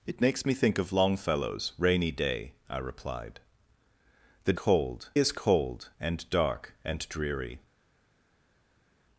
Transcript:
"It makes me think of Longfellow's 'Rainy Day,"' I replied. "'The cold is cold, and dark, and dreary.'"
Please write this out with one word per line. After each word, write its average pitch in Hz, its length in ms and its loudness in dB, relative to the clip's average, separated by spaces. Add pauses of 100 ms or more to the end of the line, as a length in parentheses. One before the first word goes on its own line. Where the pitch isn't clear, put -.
"It - 120 -8
makes 127 280 2
me 135 80 2
think 113 240 2
of 92 120 -4
Longfellow's 87 840 0
'Rainy 90 320 2
Day,"' 65 440 -4 (140)
I 65 120 -6
replied. 64 600 -10 (1040)
"'The 98 80 4
cold 76 640 2
is 139 140 2
cold, 71 580 0 (100)
and 80 300 -4
dark, 73 520 -2
and 80 280 -6
dreary.'" 69 500 -6 (1600)